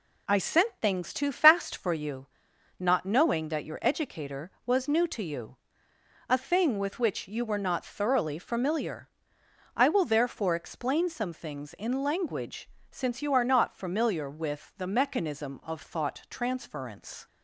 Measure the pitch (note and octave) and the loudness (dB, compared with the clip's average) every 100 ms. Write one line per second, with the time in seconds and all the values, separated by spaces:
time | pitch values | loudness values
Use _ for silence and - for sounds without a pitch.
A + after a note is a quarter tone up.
0 | _ _ - G3 - D#4 A4+ _ G#3 F#3 | _ _ 0 0 2 2 2 _ -2 0
1 | F3 - C#4+ - D#4 E4+ - - F#3 D#3+ | -4 -4 -4 8 8 8 -2 -6 -4 -2
2 | D3 C3 C3+ _ _ _ _ _ F3+ F3+ | -4 -6 -12 _ _ _ _ _ 2 2
3 | F#3+ A3+ D#4 E3 D#3 D3+ - D#3 B3 - | 2 2 4 2 0 -4 -4 -2 0 0
4 | D4 - C#3 C#3 E3+ _ - B3+ B3+ D#4 | -6 -6 -6 -6 -10 _ 0 0 2 2
5 | E4+ - F3 C#3 A#2 B2+ _ _ _ _ | 2 -2 -4 -4 -8 -14 _ _ _ _
6 | _ _ - B3+ - F#4 E4+ G#3 G3 - | _ _ -2 -2 2 2 2 2 -2 0
7 | A#3 - - G#3+ A3 G#3 G3+ F3 - - | 0 0 -8 -6 -2 -2 0 -2 -4 -2
8 | G#3 C4 D#3 D3+ - A#3 C4 D#4+ F3 A2+ | 2 2 0 -4 -4 -2 0 0 -2 -6
9 | - _ _ _ _ _ _ - C4 D#4+ | -12 _ _ _ _ _ _ 2 4 4
10 | B3+ A3 A#3+ - G3 E3+ - - A#3+ D4+ | 4 4 2 0 0 0 -4 -6 -2 0
11 | F4 - F#3 E3 D#3 C#3+ D3 - A3+ C4 | 0 -2 -4 -4 -8 -8 -10 -6 -4 -2
12 | C#4 F4 E4+ D3+ B2 - - - - - | 0 -2 -2 -4 -6 -10 -16 -20 -20 -4
13 | B3 A#3 D4 C4+ A#3+ B3+ - - F3+ F#3+ | -4 -2 0 2 4 4 2 -2 -4 0
14 | A#3 F3 C#3 D3+ D#3+ D3 - - F#3 G#3+ | 0 0 -4 -4 -4 -4 -8 -8 -2 0
15 | C#4 B3 D#3+ C#3+ C#3 C#3 - D#3+ - E3+ | 0 -2 -4 -4 -6 -8 -8 -8 -6 -2
16 | D3 - - - B3 B3+ - D3 B2+ G2+ | -2 -4 -18 -6 -4 -4 -6 -8 -8 -10
17 | - - - _ | -14 -16 -18 _